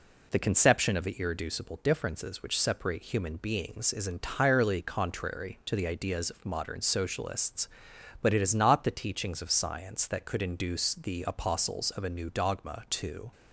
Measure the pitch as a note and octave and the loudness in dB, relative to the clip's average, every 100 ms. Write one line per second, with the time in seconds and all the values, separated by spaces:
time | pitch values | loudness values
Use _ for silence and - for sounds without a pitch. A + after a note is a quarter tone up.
0 | - - - - - F#2 C3+ A#2+ - F#2 | -20 -20 -2 2 4 6 6 6 4 2
1 | F2 G2 F2 E2+ E2 - - - C3+ D#3 | 0 -2 -2 -2 -4 -6 -8 -2 0 2
2 | G2+ D#2+ - - - - - - F#2 E2 | 0 -4 -8 -8 -4 0 0 0 -2 -4
3 | - A2+ F2 E2 G#2+ G#2+ - - A2+ - | -2 -2 -2 -4 -2 -2 -4 -2 -2 0
4 | G2 F2 - - C3+ C3 G#2+ F2+ - - | -4 -4 -6 2 4 6 4 2 -2 -2
5 | F#2 - F2 - F#2 - - G#2+ F2 F2 | -2 -2 -6 -6 -8 -10 -2 0 0 -2
6 | F#2+ F2 E2+ - - D#2+ - - - G#2 | -2 -2 -4 -6 -4 -4 -4 -4 0 0
7 | F#2 - - - - - - - - - | 0 -2 -4 -4 -4 -4 -8 -8 -20 -18
8 | - - A2 G#2 G2 A2 A2 D3 B2+ - | -18 2 4 4 4 6 6 6 4 -2
9 | G#2 - G2 D#2+ E2 - D#2+ D#2+ F#2 - | -6 -4 -4 -6 0 0 0 -4 -6 -4
10 | - F#2+ - G#2 F#2+ F2 F2 E2+ - - | -2 -4 -2 -2 -2 0 -2 0 -2 -2
11 | B2+ F2 - - - E2+ - - - - | -4 -2 -4 -2 0 0 0 -2 -4 -2
12 | F#2 F2 E2+ G2+ F#2 G2 D#2+ D2+ - - | -4 -2 -4 0 0 0 -6 -10 -6 -4
13 | F2 E2 A#2+ - - | -4 -6 -12 -16 -20